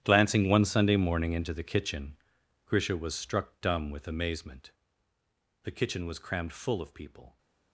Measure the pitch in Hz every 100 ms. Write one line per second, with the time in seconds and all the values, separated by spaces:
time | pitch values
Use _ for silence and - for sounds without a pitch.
0 | - 101 107 110 95 104 101 110 101 101
1 | 90 85 82 85 82 78 - 101 - 78
2 | 69 - _ _ _ _ _ 104 - 90
3 | 80 - - 104 - _ 92 85 76 73
4 | - 80 85 80 - 67 - _ _ _
5 | _ _ _ _ _ _ - - 117 95
6 | 85 80 - 92 82 - - 104 80 -
7 | 73 - - _ _ _ _